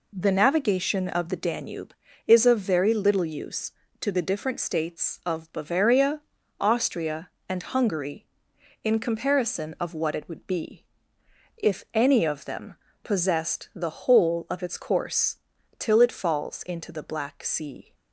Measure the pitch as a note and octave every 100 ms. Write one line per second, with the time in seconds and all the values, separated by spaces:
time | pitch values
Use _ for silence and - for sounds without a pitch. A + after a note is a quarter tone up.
0 | _ G3 G3 F#3+ A3+ D4+ B3 F#3 - G3
1 | F#3 F3 E3+ D#3+ E3+ D#3 C3+ F#2+ F#2 _
2 | _ - - A3+ B3 A3+ F#3 F3+ G3 A3+
3 | G3 G3+ E3 D3+ G#2+ - - _ _ _
4 | - F3+ D#3+ G3+ C4 - - D#3+ E3 E3+
5 | - - F3 D#3+ D#3+ D#3 D3+ F3 G#3+ B3+
6 | C#4 D4+ _ _ _ _ G3+ A#3 - F3
7 | D#3+ D#3 F3+ _ - F#3 - B3+ A#3+ D#3+
8 | C#3 C#3 _ _ _ _ _ _ A3 A3
9 | - A3 C4+ C#4+ A3+ - D#3 - E3+ E3+
10 | D#3 D3+ D3+ D#3+ - F3+ - F3+ _ _
11 | _ _ _ _ _ _ G#3+ F#3 - A3
12 | B3+ C4+ D#3+ D3 - G#2+ - - _ _
13 | - G3 E3+ E3 D#3+ - - - D#3+ -
14 | - B3 E3 E3+ - F3+ F3+ - - F#3+
15 | - - - - _ _ _ _ - A3
16 | A#3+ - E3+ D3+ - - - E3+ E3+ E3
17 | - D#3 C#3+ _ - - D3+ B2+ - _
18 | _